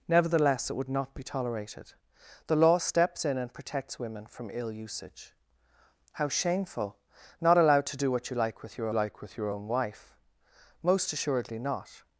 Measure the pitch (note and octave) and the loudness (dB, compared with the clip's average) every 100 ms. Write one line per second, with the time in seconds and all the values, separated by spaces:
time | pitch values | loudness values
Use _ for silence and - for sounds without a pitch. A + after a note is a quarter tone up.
0 | - E3+ E3 D#3+ D3 C3 - G#2 C3 C3+ | 4 2 4 4 4 2 -2 -4 -2 -2
1 | C3 - C3 C3+ B2 A2+ G#2 - - _ | -4 -10 -6 -4 -2 -4 -8 -12 -16 _
2 | _ _ - - - D#3 D#3+ F3 - E3+ | _ _ -20 -20 0 4 6 6 2 2
3 | F3 - D#3 C3 B2 - - C#3+ - - | 2 0 -2 -2 -4 -10 -6 -6 -6 -8
4 | A#2 A2 G#2+ - A#2 A#2+ A#2 A2 A2 - | -8 -8 -12 -10 -8 -6 -6 -6 -10 -10
5 | - - - _ _ _ _ _ _ _ | -12 -16 -20 _ _ _ _ _ _ _
6 | _ - D3 - F3 F#3 F#3+ - G2+ - | _ -6 -4 -2 -2 -2 -4 -4 -6 -6
7 | _ _ - _ E3 F3 D#3 C#3+ C#3 C3 | _ _ -20 _ 4 6 8 6 2 -2
8 | C#3 B2 - A#2+ A2+ - A2+ - A2 A2 | 0 0 -2 -2 -2 -2 -12 -4 -2 0
9 | G#2+ - G#2 - G#2 G2+ G#2 B2 A2 - | -2 -4 -12 -4 -4 -4 -2 -2 -2 -8
10 | - _ _ _ _ _ - _ E3+ F#3+ | -20 _ _ _ _ _ -20 _ 0 0
11 | - - - B2+ A2+ A2+ C3+ A2+ - - | 0 -4 -2 -2 -2 -6 -6 -6 -8 -20
12 | _ | _